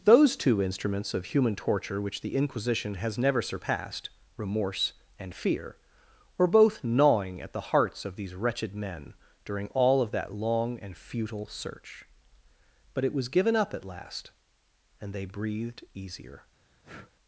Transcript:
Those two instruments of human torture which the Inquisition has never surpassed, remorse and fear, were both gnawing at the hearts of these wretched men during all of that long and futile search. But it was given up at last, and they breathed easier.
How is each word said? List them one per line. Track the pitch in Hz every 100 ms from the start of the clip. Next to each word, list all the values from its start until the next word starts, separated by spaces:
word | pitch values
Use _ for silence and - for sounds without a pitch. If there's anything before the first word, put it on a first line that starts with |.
Those | - 247 294
two | - 143 104
instruments | 95 - 101 98 101
of | 95
human | 92 147 123
torture | 101 - 101 - 101
which | 101 -
the | 110
Inquisition | 131 139 113 117 113 107
has | 90 113 107
never | 131 135
surpassed, | - 95 - 98 87 - - _ _
remorse | - 101 107 98 95 - - _ -
and | 95
fear, | - 202 - 85 - _ _ _ _ _ -
were | 180
both | 214 220 -
gnawing | 120 120 147 110 92 90
at | 69
the | 104 -
hearts | 151 113 -
of | 98
these | 92 98
wretched | 90 117 - 104
men | 104 101 82 69 - _ _
during | - 101 101
all | 131 127 135
of | 113
that | 107 -
long | 101 110 117 117 123
and | 98 87
futile | - 120 110 107
search. | 104 - - - - - - - _ - _ _ _ _ _
But | -
it | 127
was | 143 127
given | 175 196
up | 226 208
at | -
last, | 95 90 - - - _ _ _ _ _ _ _
and | 101
they | 98
breathed | 95 98 107 107 117 117 -
easier. | 98 95 - 64 69 _ _ _ _ - - - _